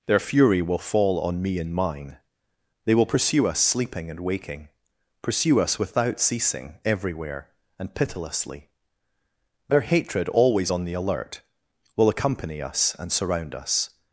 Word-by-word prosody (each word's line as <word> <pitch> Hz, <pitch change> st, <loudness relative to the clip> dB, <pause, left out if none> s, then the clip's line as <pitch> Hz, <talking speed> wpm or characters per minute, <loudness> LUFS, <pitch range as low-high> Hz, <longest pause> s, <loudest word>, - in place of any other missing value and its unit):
Their 105 Hz, -, +5 dB
fury 130 Hz, -10 st, +4 dB
will 90 Hz, +1 st, -1 dB
fall 100 Hz, -1 st, +1 dB
on 90 Hz, +1 st, -3 dB
me 95 Hz, -1 st, -2 dB
and 85 Hz, 0 st, -6 dB
mine; 75 Hz, -7 st, -4 dB, 0.7 s
they 110 Hz, -, +4 dB
will 115 Hz, 0 st, +5 dB
pursue 140 Hz, +3 st, +3 dB
us -, -, -2 dB
sleeping 105 Hz, -9 st, +2 dB
and 80 Hz, +1 st, -11 dB
waking, 90 Hz, -5 st, -6 dB, 0.5 s
pursue -, -, +3 dB
us -, -, +1 dB
without 120 Hz, -1 st, -1 dB
ceasing, 75 Hz, -, +1 dB
everywhere, 80 Hz, -9 st, -4 dB, 0.3 s
and -, -, -10 dB
pitilessly. 70 Hz, +1 st, -4 dB, 1.0 s
Their 145 Hz, +1 st, +4 dB
hatred 170 Hz, 0 st, 0 dB
always 115 Hz, -7 st, +3 dB
on 90 Hz, -1 st, -1 dB
the 85 Hz, -, -6 dB
alert, 90 Hz, +2 st, -5 dB, 0.5 s
will 110 Hz, -1 st, +5 dB
accompany 105 Hz, -, -3 dB
us 65 Hz, -1 st, +1 dB
and -, -, -10 dB
surround 85 Hz, -5 st, -1 dB
us. -, -, 0 dB
90 Hz, 145 wpm, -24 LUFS, 80-110 Hz, 1.0 s, Their